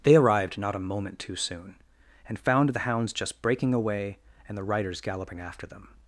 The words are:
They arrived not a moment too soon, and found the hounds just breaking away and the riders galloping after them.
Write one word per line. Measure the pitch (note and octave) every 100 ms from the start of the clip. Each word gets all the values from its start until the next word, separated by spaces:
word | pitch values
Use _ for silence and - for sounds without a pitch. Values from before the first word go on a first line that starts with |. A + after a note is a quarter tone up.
They | C#3
arrived | D#3 B2 G#2 F#2 -
not | G2+ G2+
a |
moment | F#2 G2+ G2 F#2+
too | -
soon, | F#2 - F2 F#2+ - _ _ _ _ -
and | A2
found | - C3 C#3+
the | A#2+ B2+
hounds | A#2 A2+
just | - G2 -
breaking | A2+ B2+ C3
away | B2 A2 G2+ G2+ G2 - _ -
and | G#2
the |
riders | G2 G#2 F#2+ F2
galloping | - F#2+ F#2 F2
after | F2 - -
them. | - G2 -